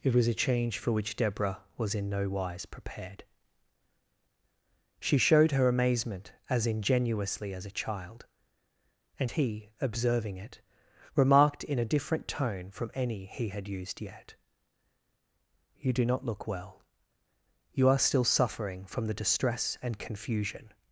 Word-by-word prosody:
It 130 -3 +2
was 120 -2 +5
a 120 - +3
change 120 -2 0
for 120 - -1
which 110 -1 -1
Deborah 105 -4 -1 0.2
was 110 -4 -1
in 100 -2 -3
no 100 0 -1
wise 95 -2 -4
prepared. 95 +1 -12 1.8
She 145 - +3
showed 155 +3 +7
her 135 -2 +4
amazement 125 -5 0 0.2
as 120 -3 +2
ingenuously 110 -3 0
as 95 0 -8
a 100 +1 -12
child, 105 +2 -5 0.9
and 125 -3 -1
he, 110 -6 -2
observing 120 -4 0
it, 100 +4 -13 0.5
remarked 140 +2 +6
in 145 -4 -2
a 120 - +2
different 150 +5 -1
tone 100 - -3
from 115 +2 -6
any 120 -7 -3
he 110 +3 -5
had 100 0 -7
used 95 -2 -6
yet: - - -12 1.4
"You 130 - -1
do 125 0 +2
not 125 +2 0
look 115 -3 -5
well. 95 -2 -7 0.9
You 130 -1 +4
are 135 +1 +6
still 130 -2 +5
suffering 105 -6 +1
from 110 +3 -4
the 110 - -2
distress 115 +4 +1
and 120 -4 -4
confusion 110 +1 -5
115 Hz, 145 wpm, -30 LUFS, 100-125 Hz, 1.8 s, showed